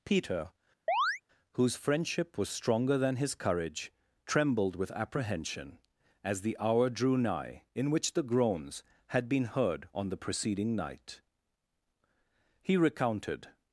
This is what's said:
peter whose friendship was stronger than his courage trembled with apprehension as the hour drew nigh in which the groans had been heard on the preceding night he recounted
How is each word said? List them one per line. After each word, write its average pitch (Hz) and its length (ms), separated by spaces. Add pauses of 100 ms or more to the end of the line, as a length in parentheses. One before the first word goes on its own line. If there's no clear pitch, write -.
peter 92 460 (1000)
whose 123 240
friendship - 600
was 101 100
stronger 127 500
than 131 180
his 135 180
courage 85 580 (320)
trembled 110 520
with 92 160
apprehension 101 880 (460)
as 98 180
the 110 160
hour 117 320
drew 123 260
nigh 80 460 (120)
in 135 160
which 160 240
the 170 80
groans 110 600 (260)
had 123 200
been 131 160
heard 107 480
on 98 160
the 92 80
preceding 104 580
night 73 460 (1400)
he 190 140
recounted 117 720 (240)